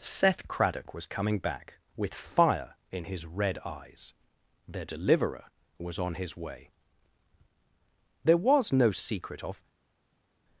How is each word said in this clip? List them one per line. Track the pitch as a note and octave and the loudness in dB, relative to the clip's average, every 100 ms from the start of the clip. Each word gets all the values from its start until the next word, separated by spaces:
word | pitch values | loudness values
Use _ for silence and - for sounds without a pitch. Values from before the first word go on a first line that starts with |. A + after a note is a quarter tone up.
Seth | - - G3 F#3 - | -4 2 2 2 -8
Craddock | - G2 C2 - | 2 2 2 -8
was | E2+ | -12
coming | - - G#2 G#2 | -8 -4 0 0
back | F2 C#2+ - - _ | -2 -6 -12 -20 _
with | - G2+ | -6 -4
fire | - - - E3 E2 B1 - _ | -4 -2 4 4 4 -6 -16 _
in | F#2 | -8
his | E2+ F#2 | -6 -8
red | D#2+ F2 G2+ E2+ | -6 -2 -2 -2
eyes; | F2 D2+ C2+ - - _ _ _ _ _ - | -8 -12 -14 -18 -18 _ _ _ _ _ -12
their | F2+ | -10
deliverer | D#2+ D2+ F#2+ D#3+ F#2+ B1+ - _ _ _ | -8 -4 2 4 2 -4 -16 _ _ _
was | F2 E2+ | -8 -2
on | F2+ | -4
his | E2+ F2+ - | -2 -6 -6
way. | D#2+ C2 C2+ _ _ _ _ _ _ _ _ _ _ _ _ _ _ _ | -10 -10 -18 _ _ _ _ _ _ _ _ _ _ _ _ _ _ _
There | - E3+ | 4 6
was | G#3 C#4+ A#3+ | 6 4 4
no | C3 A#2 | 4 4
secret | F#2+ - G2 - D#2+ | 2 -4 -4 -6 -8
of | E2 G2+ _ _ _ _ _ _ _ _ _ _ | -8 -8 _ _ _ _ _ _ _ _ _ _